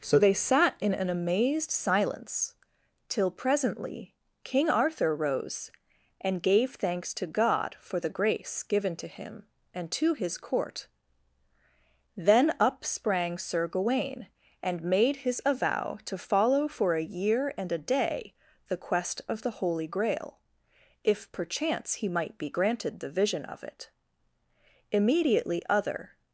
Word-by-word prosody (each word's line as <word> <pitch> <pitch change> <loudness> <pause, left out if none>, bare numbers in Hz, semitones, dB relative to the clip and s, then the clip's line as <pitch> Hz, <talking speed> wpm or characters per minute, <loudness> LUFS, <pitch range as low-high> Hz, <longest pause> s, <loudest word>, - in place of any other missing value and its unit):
So 145 - +5
they 195 +4 +7
sat 270 - +4
in 205 -1 +2
an 190 -1 -2
amazed 210 - +1
silence, - - 0 0.5
till 195 -5 +1
presently 260 +8 -2 0.3
King 275 +5 +2
Arthur 310 - +2
rose 145 -4 -3 0.5
and 190 -2 -2
gave 215 +7 +4
thanks 175 0 -3
to 185 - -4
God 220 +8 +1
for 180 - -4
the 165 -2 -2
grace 205 +6 -1
given 205 -4 0
to - - -8
him 210 -2 -13 0.3
and 175 -2 -6
to 325 +1 +2
his 180 - -3
court. - - -3 1.3
Then 225 - +6
up - - +2
sprang 175 -5 -1
Sir 170 -1 -1
Gawain 245 - -1 0.3
and 175 -2 -3
made 215 +11 +3
his 250 -3 -2
avow 275 -5 0
to 190 - -5
follow 240 +11 +3
for 190 - 0
a 160 0 -1
year 220 - 0
and 185 - -5
a 170 - 0
day 265 - -1 0.3
the - - -2
Quest 175 -2 -2
of 220 - -4
the 245 - -2
Holy 165 -5 -2
Grail, 285 - -3 0.6
if 430 - +1
perchance 315 +1 -2
he 210 - -3
might 170 -3 -3
be 150 - -5
granted 205 +7 -1
the - - -7
vision 195 +7 +1
of - - -12
it. - - -13 1.0
Immediately 215 - +3
other 205 0 -1
205 Hz, 140 wpm, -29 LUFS, 175-260 Hz, 1.3 s, they